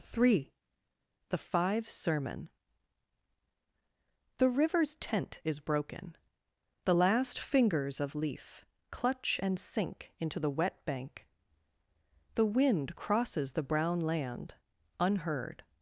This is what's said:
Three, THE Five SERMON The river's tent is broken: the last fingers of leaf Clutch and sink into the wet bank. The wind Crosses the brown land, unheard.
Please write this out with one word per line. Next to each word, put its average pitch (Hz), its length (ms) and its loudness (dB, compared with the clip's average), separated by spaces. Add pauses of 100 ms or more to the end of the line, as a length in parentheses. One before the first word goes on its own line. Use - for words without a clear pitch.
Three, 226 520 2 (760)
THE 175 80 -2
Five 190 500 0
SERMON 151 640 -2 (1900)
The 254 120 4
river's 302 460 2
tent - 500 -4
is 151 160 -2
broken: - 560 -4 (680)
the 180 120 4
last 196 460 2
fingers 160 600 2
of 143 140 -2
leaf - 500 -6 (260)
Clutch - 480 -2
and 190 180 0
sink - 600 -4
into 160 220 -2
the 147 80 0
wet 160 340 -2
bank. 135 440 -6 (1080)
The 220 100 4
wind 214 520 2
Crosses 202 560 -2
the 151 100 0
brown 160 380 0
land, 156 540 -4 (440)
unheard. 165 640 -2 (200)